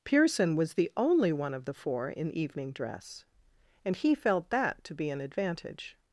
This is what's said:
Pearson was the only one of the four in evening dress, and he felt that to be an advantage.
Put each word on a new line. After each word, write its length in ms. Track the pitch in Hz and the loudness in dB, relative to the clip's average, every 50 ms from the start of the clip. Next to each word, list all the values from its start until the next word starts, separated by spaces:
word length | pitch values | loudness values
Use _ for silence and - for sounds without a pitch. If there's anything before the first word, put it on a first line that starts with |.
| _ | _
Pearson 520 | - 277 285 311 320 - - 190 170 156 | 4 6 6 6 6 4 2 2 2 4
was 180 | 160 165 156 - | 2 0 0 2
the 180 | - 170 - _ | 0 0 0 _
only 340 | - 233 311 359 330 233 170 | 0 2 4 4 4 4 4
one 220 | 156 143 143 139 135 | 2 0 -2 -4 -4
of 120 | 131 127 | -6 -6
the 100 | 139 139 | -8 -10
four 340 | - - 151 127 123 123 143 | -6 -4 -4 -2 -2 -2 -4
in 220 | - - 156 160 | -4 -4 -4 -4
evening 420 | - - 160 139 - 147 135 135 | -2 -4 -6 -4 -6 -8 -8 -8
dress, 540 | 135 - 127 110 110 95 - - - - - _ _ _ _ _ _ _ _ _ _ _ _ | -6 -6 -6 -6 -6 -10 -14 -16 -18 -18 -20 _ _ _ _ _ _ _ _ _ _ _ _
and 120 | 196 185 | -4 -2
he 180 | - - 302 302 | 2 2 2 2
felt 340 | - - 220 190 180 170 _ | 4 2 2 2 2 0 _
that 360 | - 262 254 151 - - _ | -2 0 0 -2 -4 -6 _
to 100 | - 160 | -16 -8
be 160 | 147 156 147 | -6 -4 -4
an 100 | 139 139 | -4 -4
advantage. 760 | 139 143 - - 196 185 170 - - - - - - - - _ _ _ | -8 -6 -4 -2 -2 -2 -4 -6 -8 -14 -14 -12 -16 -18 -18 _ _ _